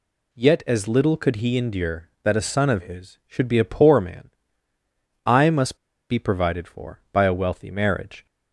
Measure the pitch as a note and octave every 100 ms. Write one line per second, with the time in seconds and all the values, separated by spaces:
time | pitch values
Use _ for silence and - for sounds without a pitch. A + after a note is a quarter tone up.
0 | _ _ _ - B2+ D#3+ - A#2 G2+ A#2+
1 | D3 D#3+ C#3+ G#2 A#2+ B2 A#2+ G2 E2+ D#2+
2 | - _ G#2+ G#2+ - - C#3+ G#2 - F2+
3 | F#2 _ _ - B2 A#2 A2 - D3+ C3+
4 | F2 - - _ _ _ _ _ _ _
5 | _ _ - B2 D#3 D#3 B2+ - _ _
6 | _ A#2+ - F#2 E2+ F2 E2 - - D#2+
7 | _ G2 G2 F2+ F#2 - G2+ F#2+ G#2 F2+
8 | G2+ - _ _ _